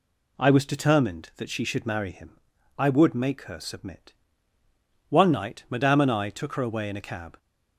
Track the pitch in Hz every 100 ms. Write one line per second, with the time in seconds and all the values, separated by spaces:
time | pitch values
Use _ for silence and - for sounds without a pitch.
0 | _ _ _ - 131 139 - 139 151 151
1 | 113 82 - - 113 - 117 127 113 107
2 | 95 - 78 _ _ _ _ - 143 135
3 | 160 123 131 135 - 82 - - 98 85
4 | - _ _ _ _ _ _ _ _ _
5 | _ 147 190 123 101 - _ 123 135 143
6 | 139 110 104 - 147 - 120 110 104 101
7 | - 95 82 - _ _ _